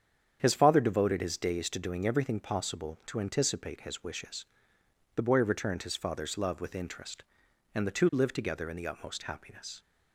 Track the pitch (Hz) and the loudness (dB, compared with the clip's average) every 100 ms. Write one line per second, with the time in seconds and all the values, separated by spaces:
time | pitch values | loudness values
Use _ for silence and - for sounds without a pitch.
0 | _ _ _ _ 131 - 143 156 113 101 | _ _ _ _ 2 8 8 8 4 4
1 | 101 95 90 - 92 87 82 95 90 87 | 2 2 -2 -2 -2 -2 -4 -6 -4 -2
2 | 101 135 131 107 - 101 - 87 80 - | 0 0 0 -4 -2 -2 -2 -6 -8 -10
3 | - 117 101 - 139 85 - 76 - 73 | -8 -4 -2 0 0 -2 -8 -10 -10 -10
4 | 87 - - - - _ _ _ _ _ | -8 -10 -10 -14 -14 _ _ _ _ _
5 | _ - 120 131 107 101 110 87 87 - | _ -2 4 4 4 2 0 -2 -4 -6
6 | 92 80 78 - 95 85 87 95 87 - | -4 -4 -4 -2 -2 -2 -6 -6 -8 -10
7 | - - - _ _ _ _ 110 98 - | -12 -14 -18 _ _ _ _ -4 -2 4
8 | 175 143 131 - 101 80 82 85 82 73 | 4 6 2 2 -4 -4 -6 -6 -6 -6
9 | 82 - - 76 - - - - _ _ | -10 -8 -8 -10 -12 -16 -14 -16 _ _
10 | _ | _